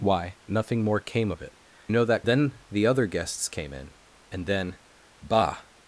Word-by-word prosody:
Why, 95 -3 +1
nothing 110 +3 0
more 105 -1 +2
came 110 -2 -1
of 90 - -7
it. - - -15 0.3
Know 120 +1 +5
that 115 -1 +2
then 135 +4 +3
the 105 +1 +1
other 130 0 +4
guests - - -2
came 70 -2 -8
in, 65 +1 -14 0.3
and 95 -2 -8
then, 95 -2 -2 0.5
bah! - - +2
105 Hz, 175 wpm, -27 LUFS, 95-115 Hz, 0.5 s, Know